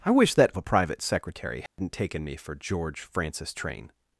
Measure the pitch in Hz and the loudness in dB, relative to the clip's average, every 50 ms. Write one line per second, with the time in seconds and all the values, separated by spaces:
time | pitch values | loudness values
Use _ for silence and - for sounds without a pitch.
0 | - 190 240 269 233 160 - - 131 - - 95 - - - 98 90 78 - - | 2 4 6 6 6 6 8 6 6 6 4 -6 -2 2 4 4 4 2 -2 -6
1 | - - 104 87 - - - - - 62 60 64 - - _ - 95 87 - - | -2 -2 -2 -2 -2 -6 -12 -10 -10 -8 -8 -8 -12 -14 _ -8 -8 -6 -4 -4
2 | 104 87 - 82 78 73 67 - - - 76 71 - - 101 87 82 78 76 - | -6 -4 -4 -6 -6 -6 -10 -10 -10 -12 -12 -10 -6 -4 -4 -2 -4 -6 -8 -10
3 | - _ _ 92 82 78 - - 71 - - - - 80 60 50 55 - _ _ | -16 _ _ -4 -4 -4 -6 -8 -12 -10 -10 -8 -8 -8 -8 -10 -14 -18 _ _
4 | _ _ _ | _ _ _